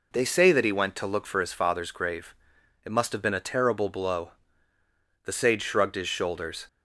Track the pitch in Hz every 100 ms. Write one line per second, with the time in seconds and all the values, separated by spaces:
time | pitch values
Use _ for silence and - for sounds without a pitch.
0 | _ 120 127 - 185 143 113 98 98 -
1 | 101 101 - 98 87 - 90 87 87 -
2 | 87 82 - - _ _ _ _ 98 110
3 | 117 107 104 95 - 127 127 104 101 95
4 | 92 87 85 _ _ _ _ _ _ _
5 | _ _ - - 123 110 - 107 98 98
6 | 90 - 90 85 82 - - _